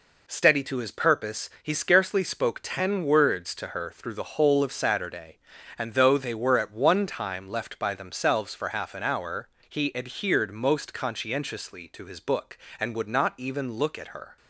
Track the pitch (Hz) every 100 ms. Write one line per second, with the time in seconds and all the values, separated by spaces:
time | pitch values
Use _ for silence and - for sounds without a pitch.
0 | _ _ _ - 165 143 131 131 113 -
1 | 165 147 107 110 - - - 151 - 180
2 | 185 196 180 - 123 - - - 185 202
3 | 151 151 139 92 87 - - 90 85 -
4 | 117 104 95 - 147 143 135 - 120 104
5 | 90 85 80 - _ - - - 117 110
6 | 131 139 131 110 123 123 107 107 143 190
7 | 196 - 104 92 95 113 - - 104 98
8 | 92 - 156 117 101 - 98 107 95 98
9 | 113 127 87 92 - _ _ 151 143 123
10 | 123 - 202 147 104 107 127 156 - -
11 | 127 110 110 131 143 110 - 92 85 -
12 | 95 87 - 127 - - - - 113 113
13 | 104 123 180 - 127 135 131 113 151 -
14 | 85 - - -